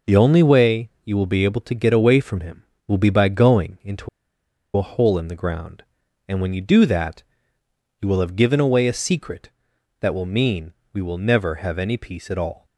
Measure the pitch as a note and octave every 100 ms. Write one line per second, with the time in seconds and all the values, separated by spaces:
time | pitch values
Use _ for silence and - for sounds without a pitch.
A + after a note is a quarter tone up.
0 | - G2 B2 E3+ D#3 C3+ A#2 A2+ A2+ _
1 | - G2+ F#2+ F#2+ G2 A2+ - A#2 A2+ A2+
2 | A#2 C3+ - G2 E2+ E2 _ _ - G2
3 | G2+ G2 G2 G2 A#2+ A#2 F#2 F#2 G2+ G2+
4 | - _ _ _ _ _ _ G2 F#2+ -
5 | A#2 F2+ E2 F2 F2+ E2 E2 - _ _
6 | _ _ - F#2+ F#2 F#2 F#2+ G#3+ F3+ F2
7 | D#2+ - _ _ _ _ _ _ _ _
8 | G2 F#2+ F2+ F#2 A#2+ C#3+ C#3 B2+ B2 -
9 | - F3+ - - - _ _ _ _ _
10 | G2+ F2+ F2+ G#2 C3 F#2 E2 _ _ G2+
11 | F2 F2 G#2 A#2+ F#2 D#2 F#2 E2 F#2+ A#2
12 | - F2 - F#2 E2 - _